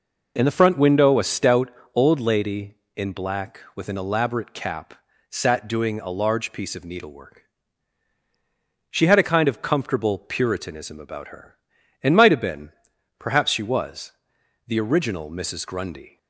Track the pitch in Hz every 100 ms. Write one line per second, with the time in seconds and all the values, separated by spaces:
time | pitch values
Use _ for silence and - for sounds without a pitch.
0 | _ _ _ - 131 - 185 160 143 143
1 | 139 131 95 - 131 123 131 - _ 123
2 | 139 151 113 110 104 101 101 _ _ -
3 | 98 92 95 98 95 - - - 98 98
4 | 95 104 120 117 - - 92 80 - -
5 | _ _ _ - 127 120 107 113 113 107
6 | 92 92 107 113 - - 98 90 85 90
7 | 85 71 67 _ _ _ _ _ _ _
8 | _ _ _ _ _ _ _ _ _ -
9 | 165 202 - 165 151 120 - 147 - 120
10 | 107 98 _ - 123 95 - 78 - 76
11 | 73 73 73 - - _ _ _ _ _
12 | 135 180 226 139 101 73 76 _ _ _
13 | _ _ 117 139 - - 104 123 71 -
14 | - _ _ _ _ _ - 113 107 165
15 | 139 92 76 87 87 82 - 92 92 71
16 | - _